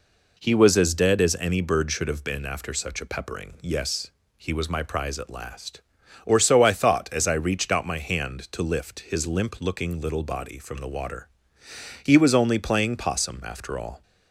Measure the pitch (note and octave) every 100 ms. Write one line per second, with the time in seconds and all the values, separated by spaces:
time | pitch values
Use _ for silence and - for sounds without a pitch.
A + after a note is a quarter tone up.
0 | _ _ _ _ A2+ A#2 G#2+ F#2+ E2+ E2+
1 | F#2 G2+ F2 - F2 F2+ E2 D#2 D#2 -
2 | - D2 D2 C#2 C#2 C2+ - - - -
3 | - - - G1+ G1+ - E2+ D2+ C2 -
4 | - _ _ _ - D#2 D#2 E2 D2 D#2+
5 | C#2+ C#2+ - B1 A#1+ - - - _ _
6 | _ - - A2 - C3 A#2 G2 B2 D2+
7 | - D#2+ D#2 D#2 E2+ F#2 - F2+ F2 E2
8 | D#2 F2 C2+ C2+ - - E2 D#2+ - -
9 | - F2+ E2 E2+ A2 - F2+ - E2+ E2
10 | D#2 D#2 D#2 C2+ C#2 C2+ - C#2+ C2 C#2
11 | C2 A#1 - _ _ _ - - - -
12 | - D3 D#3 B2 A#2 A2+ - G#2+ A2 A#2
13 | - C2+ - B1 A1+ A#1 - C2 A1+ -
14 | _ _ _